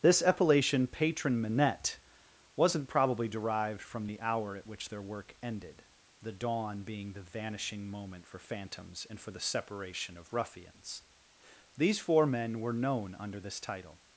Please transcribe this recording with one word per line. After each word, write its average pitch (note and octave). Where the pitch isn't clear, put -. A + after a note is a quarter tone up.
This E3+
appellation, D3
Patron D3+
Minette, A2+
wasn't D#3
probably B2+
derived G#2+
from G#2+
the G#2
hour A2+
at F#2+
which G#2+
their G#2
work G2+
ended, F#2
the A2+
dawn G#2+
being G2+
the G2
vanishing G#2
moment G2
for -
phantoms F#2
and A#2
for G#2+
the G2
separation G2
of E2+
ruffians. -
These G3
four D#3
men A#2
were A#2
known A#2
under G2+
this G2
title. F2